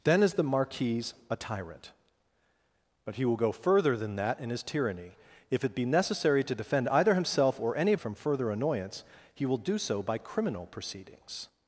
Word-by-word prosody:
Then 170 +7 +6
is 200 - +5
the 175 - +2
Marquis 135 -4 0 0.2
a - - -1
tyrant. - - -9 1.1
But 105 - -9
he 130 +2 -1
will 120 -1 +2
go 115 -1 +2
further 180 - +4
than 110 -2 -5
that 100 +7 -1
in 125 -5 -7
his 120 0 -4
tyranny. 90 - -3 0.4
If 130 0 -1
it 135 - -1
be 125 - -1
necessary 160 - +3
to 130 - -3
defend 120 +2 -1
either 175 +10 +6
himself 145 -7 +2
or 115 - -1
any 185 +8 +4
of 205 - +1
from 115 - -7
further 130 -2 -1
annoyance, 105 -4 -3 0.3
he 140 - -3
will 130 0 +1
do 190 - -2
so 205 - -2
by 110 +3 -2
criminal 200 - -4
proceedings. 95 +2 -11
130 Hz, 190 wpm, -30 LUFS, 115-155 Hz, 1.1 s, Then